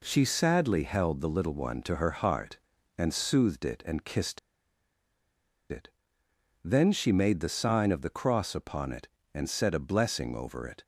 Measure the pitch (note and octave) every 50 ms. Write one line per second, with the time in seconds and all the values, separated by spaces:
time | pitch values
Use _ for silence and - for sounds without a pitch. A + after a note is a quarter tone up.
0 | - - - D3 C3+ - - - - E3 E3+ F3+ E3 B2 G2 D#2+ C#2+ - - G2
1 | F2+ E2 D2+ C2+ D#2+ D#2+ D#2 F#2 F2+ E2 C#2+ C#2+ C2+ A#1+ A#1+ A#1+ - - E2+ D2
2 | E2+ E2 - - - G2+ D#2 A1+ G#1 - - _ _ _ _ _ _ _ _ -
3 | E2+ D#2+ - - - - - C3+ B2 G#2 D2+ - - C2+ A1+ - - E2 D#2+ D#2
4 | _ - - A2 F2+ - - - _ _ _ _ _ _ _ _ _ _ _ _
5 | _ _ _ _ _ _ _ _ _ _ _ _ _ _ - A#1+ _ - _ _
6 | _ _ _ _ _ _ _ _ _ _ _ _ - E2+ A2 C3+ E3 G3+ G3+ -
7 | - B2 G2 F#2 G2 G#2 G#2 E2 D#2+ D#2 - - - A2+ A2+ A2 G#2 G2+ F#2 D2
8 | C2 E2 _ - - C3 A#2+ A2 G2 - - E2 _ - - D2+ C#2 C2+ B1 A#1+
9 | - _ _ _ _ _ _ D2 D2 - - - A#2 G#2 E2 D#2 C#2 - F#2+ G#2+
10 | A#2 A2+ - - C2 A#1+ A#1+ A1+ B1+ A#1+ - B1 B1 A#1+ - - -